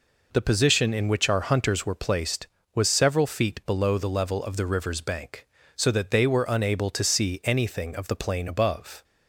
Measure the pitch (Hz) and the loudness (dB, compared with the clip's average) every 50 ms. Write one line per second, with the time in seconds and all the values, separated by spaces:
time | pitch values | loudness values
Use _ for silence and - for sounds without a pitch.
0 | _ _ _ _ _ _ - 127 - - 113 98 135 147 - - 127 110 113 107 | _ _ _ _ _ _ -2 0 2 2 2 4 4 4 4 4 2 0 0 0
1 | 104 104 107 104 - - 104 95 - - 139 131 - - 98 87 - 104 92 _ | 2 0 2 2 2 2 2 0 2 2 0 2 2 0 -2 0 -2 -4 -6 _
2 | - - 101 87 80 - - - - _ _ _ _ _ _ 113 107 - - - | -2 0 0 0 0 -4 -6 -8 -10 _ _ _ _ _ _ 0 0 2 4 4
3 | 135 143 139 160 151 - - - 120 104 - - _ - 101 95 98 98 101 98 | 4 4 4 2 -2 -2 0 0 -2 -2 -2 -6 _ -2 0 2 2 2 2 0
4 | 98 98 95 98 95 92 98 95 - 107 95 98 98 90 95 92 - 90 82 82 | 0 -2 0 -2 -2 -2 -2 -4 -4 -6 -4 -4 -2 0 -2 -2 -2 -4 -6 -4
5 | - - 90 78 73 - - - _ _ _ _ _ _ _ - - 131 107 107 | -4 -6 -6 -6 -8 -12 -18 -20 _ _ _ _ _ _ _ -2 0 2 2 0
6 | 98 - - 110 120 135 131 127 123 - 117 113 107 101 104 95 104 98 - - | 0 2 2 4 4 4 2 2 2 0 0 0 2 0 0 0 -2 -2 -2 -2
7 | 104 - - - 110 92 90 - - 120 120 131 120 101 - - 85 85 - 98 | 0 0 2 0 0 -2 -2 -2 -2 0 0 0 0 -2 -4 -6 -8 -6 -8 -10
8 | 95 - - - - - 92 90 87 90 87 101 113 104 82 - - - - - | -6 -6 -6 -4 -2 -4 -2 -2 -4 -4 0 0 0 0 0 -4 -10 -18 -20 -20
9 | _ _ _ _ _ | _ _ _ _ _